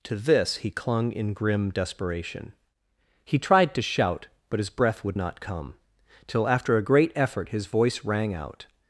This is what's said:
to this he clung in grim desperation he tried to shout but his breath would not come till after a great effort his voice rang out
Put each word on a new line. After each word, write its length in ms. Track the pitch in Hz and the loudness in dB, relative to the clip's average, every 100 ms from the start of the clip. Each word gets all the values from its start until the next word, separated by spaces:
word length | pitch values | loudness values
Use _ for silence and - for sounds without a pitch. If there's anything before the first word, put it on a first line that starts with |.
to 120 | - | -6
this 420 | 104 123 139 - - | -4 4 4 4 -2
he 140 | 110 | -4
clung 440 | - - 113 117 | -4 -2 0 0
in 200 | 110 104 | -2 -4
grim 380 | 101 107 104 101 | 0 0 2 0
desperation 800 | 98 92 - 92 85 85 - - _ _ _ _ _ _ _ | -2 -4 -4 -4 -4 -6 -10 -14 _ _ _ _ _ _ _
he 140 | - 143 | -2 -2
tried 360 | - 190 170 | 4 4 6
to 60 | - | 0
shout 460 | - - 98 85 - _ _ | -4 0 0 0 -10 _ _
but 100 | 107 | -4
his 100 | 101 | -4
breath 340 | - 120 - | 0 0 0
would 140 | 98 95 | -6 -4
not 240 | 90 - | -6 -6
come 360 | - 87 67 - _ _ _ - - | -8 -8 -8 -14 _ _ _ -20 -4
till 200 | 117 110 | -2 2
after 300 | 123 - 113 | 0 2 0
a 60 | |
great 280 | 101 139 160 151 | 4 4 4 0
effort 340 | 135 - 87 | -2 -2 -6
his 160 | 107 98 | -6 -2
voice 380 | 110 120 - | 0 0 0
rang 300 | 104 107 110 | -4 -2 -2
out 320 | 87 69 - - _ | -4 -8 -12 -20 _